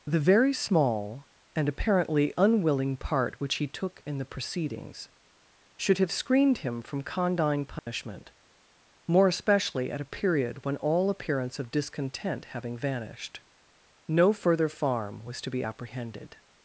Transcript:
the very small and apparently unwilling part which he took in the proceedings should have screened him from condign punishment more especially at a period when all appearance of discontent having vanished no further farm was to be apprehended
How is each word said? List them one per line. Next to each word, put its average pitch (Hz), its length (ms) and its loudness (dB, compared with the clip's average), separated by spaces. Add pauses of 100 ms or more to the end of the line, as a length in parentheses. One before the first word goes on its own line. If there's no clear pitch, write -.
the 156 140 2
very 208 340 6
small 123 720 0 (300)
and 147 120 2
apparently 156 680 2
unwilling 156 600 2
part - 440 -2
which 139 160 -2
he 143 100 -2
took - 400 -8
in 147 100 -6
the 135 80 -4
proceedings - 840 -8 (680)
should - 220 2
have 190 140 2
screened 269 460 4
him 120 220 -4
from 139 220 -6
condign 165 640 0
punishment - 640 -10 (800)
more 185 180 6
especially 185 640 0
at 151 100 -6
a - 120 -10
period 127 520 0
when 139 120 -2
all 175 340 0
appearance 135 480 -4
of 123 140 -8
discontent 143 760 -4
having 120 300 -8
vanished 123 640 -6 (680)
no 175 260 6
further 165 360 2
farm 110 560 -2
was 123 160 -10
to 135 100 -6
be 123 140 -4
apprehended 113 760 -8 (280)